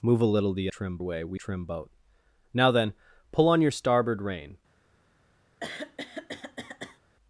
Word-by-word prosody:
Move 120 0 +4
a 115 -2 +5
little 100 -2 +2
the 95 0 -3
trim 95 -4 -7
way, 85 -2 -5
we 95 +3 -9
trim 95 -3 -8
boat. 85 -2 -9 0.6
Now 130 +1 +6
then, 115 -4 +2 0.4
pull 155 +1 +5
on 170 -1 +6
your 150 -2 +5
starboard 120 -4 +1
rein." 90 -7 -8
100 Hz, 130 wpm, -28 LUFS, 90-120 Hz, 0.6 s, Now